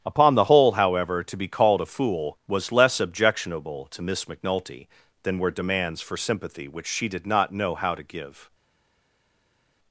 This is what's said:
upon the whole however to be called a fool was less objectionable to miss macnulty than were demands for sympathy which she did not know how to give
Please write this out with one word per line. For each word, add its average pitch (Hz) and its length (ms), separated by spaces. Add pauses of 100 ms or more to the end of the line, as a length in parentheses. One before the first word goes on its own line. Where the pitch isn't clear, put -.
upon 147 300
the 104 100
whole 135 300
however 90 520
to - 120
be 95 100
called 104 340
a 80 40
fool 85 520 (100)
was 98 240
less 123 300
objectionable 85 880
to - 100
miss 92 240
macnulty 87 640 (360)
than 92 160
were 90 120
demands 90 500
for - 140
sympathy 85 540
which 80 180
she - 220
did 90 180
not 101 260
know 98 220
how 87 200
to 78 80
give 71 460 (1400)